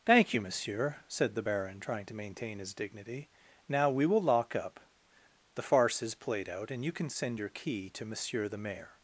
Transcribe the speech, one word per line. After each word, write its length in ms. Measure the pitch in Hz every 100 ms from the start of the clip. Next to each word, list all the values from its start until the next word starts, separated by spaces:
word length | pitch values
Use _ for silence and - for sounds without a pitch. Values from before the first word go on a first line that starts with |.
"Thank 300 | - 240 208
you, 80 | 117
monsieur," 640 | 95 - - 104 143 143 -
said 260 | - 123
the 80 | 107
Baron, 380 | 107 101 95 98
trying 260 | 101 110 98
to 80 |
maintain 460 | 110 104 92 117 101
his 140 | 95
dignity. 560 | 101 104 104 101 131 147 _ - - -
"Now 220 | 143 143
we 160 | 135 151
will 160 | 214
lock 320 | 165 117 117
up; 260 | 110 92 - - _ _ _ _ _ _ -
the 80 |
farce 400 | - 139 117 -
is 100 | 113
played 340 | - - 107 90
out, 220 | 90 110
and 160 | 127 139
you 60 |
can 180 | - 160
send 300 | - 131 113
your 100 | 104
key 440 | - 165 110 95
to 120 | -
Monsieur 460 | 110 110 - 120 104
the 80 | 104
Mayor." 340 | 104 92 - -